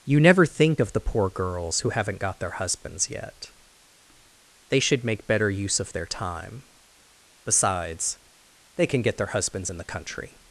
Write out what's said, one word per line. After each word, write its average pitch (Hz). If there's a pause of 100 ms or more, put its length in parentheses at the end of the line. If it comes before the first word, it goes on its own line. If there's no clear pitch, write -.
"You 139
never 180
think 151
of 113
the 107
poor 98
girls 87
who 123
haven't 104
got 95
their 92
husbands 87
yet." - (1160)
"They 135
should 135
make 110
better 107
use 98
of 95
their 85
time. 90 (800)
Besides, 92 (580)
they 175
can 127
get 107
their 101
husbands 98
in 90
the 80
country." - (140)